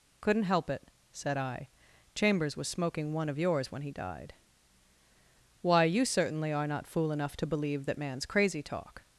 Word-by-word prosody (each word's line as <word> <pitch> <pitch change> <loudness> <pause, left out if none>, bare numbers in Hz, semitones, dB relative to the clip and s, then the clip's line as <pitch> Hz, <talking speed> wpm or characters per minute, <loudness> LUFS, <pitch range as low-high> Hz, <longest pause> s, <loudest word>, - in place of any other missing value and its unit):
'Couldn't 215 +1 +3
help 180 -5 +2
it,' 140 - -5 0.2
said 140 -1 -3
I. 135 +1 -4 0.5
'Chambers 185 -9 +3
was - - -4
smoking 165 -3 -2
one 160 -1 -1
of 145 +1 -4
yours 160 -8 +1
when 135 - -8
he 145 - -6
died.'" 90 - -9 1.3
'Why, 170 -1 +7
you 195 +11 +4
certainly 155 -8 +1
are 150 0 0
not 145 -1 -4
fool 160 -2 0
enough 145 -1 -3
to - - -1
believe 150 -3 -2
that 145 -1 -2
man's 140 -2 -4
crazy 195 -7 +3
talk. - - -10
155 Hz, 175 wpm, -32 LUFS, 145-170 Hz, 1.3 s, Why